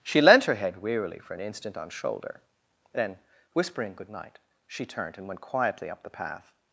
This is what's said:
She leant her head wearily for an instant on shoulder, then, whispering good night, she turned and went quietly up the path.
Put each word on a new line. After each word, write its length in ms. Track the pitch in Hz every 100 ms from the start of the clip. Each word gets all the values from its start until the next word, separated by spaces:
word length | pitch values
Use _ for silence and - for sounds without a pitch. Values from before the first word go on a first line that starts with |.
She 180 | - 151
leant 240 | 151 247
her 100 | -
head 260 | 110 98 90
wearily 380 | 104 117 92 85
for 140 | -
an 80 | 90
instant 380 | 104 101 107 95
on 120 | 80
shoulder, 520 | - 65 53 - - _ _ _ _ _
then, 240 | - 107 92 _ _ _
whispering 420 | 165 175 - 107
good 140 | 92 113
night, 300 | 104 82 - _ _ _
she 180 | -
turned 320 | 123 - 82 -
and 100 | 98
went 140 | 92
quietly 480 | - 131 117 - 85
up 140 | -
the 60 | -
path. 420 | - 85 82 - _ _